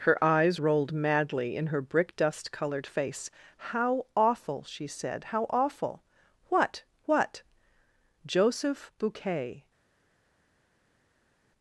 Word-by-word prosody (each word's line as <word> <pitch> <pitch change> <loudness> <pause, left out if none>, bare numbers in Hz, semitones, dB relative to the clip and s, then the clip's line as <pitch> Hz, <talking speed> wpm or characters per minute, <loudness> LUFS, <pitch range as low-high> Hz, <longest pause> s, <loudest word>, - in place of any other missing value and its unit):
Her 160 -1 +5
eyes 160 +1 +5
rolled 150 0 +2
madly 150 -5 +1
in 155 +2 -2
her 150 -2 -1
brick 160 +6 +1
dust 155 0 -1
colored 145 -3 -4
face. - - -4 0.3
"How 245 +2 -1
awful!" 220 - +2
she 150 - -9
said. 145 - -7
"How 220 0 -1
awful!" 275 +3 -1 0.4
"What? 370 0 +2 0.2
What?" 310 -1 +1 0.8
"Joseph 240 - +1
Buquet!" 165 - -4
160 Hz, 105 wpm, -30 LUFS, 150-230 Hz, 0.8 s, Her